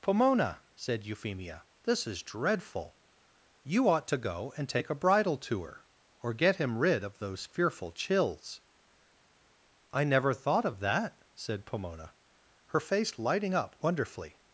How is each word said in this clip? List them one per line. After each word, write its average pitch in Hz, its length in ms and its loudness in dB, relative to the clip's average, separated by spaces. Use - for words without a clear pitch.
"Pomona," 208 600 4
said 113 300 -4
Euphemia, 95 600 -8
"this 233 240 0
is 98 160 -6
dreadful. 143 760 -4
You 226 240 2
ought 160 200 4
to 147 100 0
go 107 400 -6
and 143 100 -4
take - 220 -2
a 147 60 -2
bridal 185 420 4
tour 87 500 -6
or 117 100 -2
get 170 240 4
him 123 220 0
rid 131 260 2
of 98 140 -10
those 98 280 -6
fearful 151 460 -2
chills." - 720 -2
"I 139 120 0
never 135 300 4
thought 170 320 0
of 110 140 -4
that," 123 420 -2
said 104 320 -6
Pomona, 85 480 -8
her 156 120 0
face - 380 -2
lighting 180 360 0
up 131 280 -2
wonderfully. 143 580 -4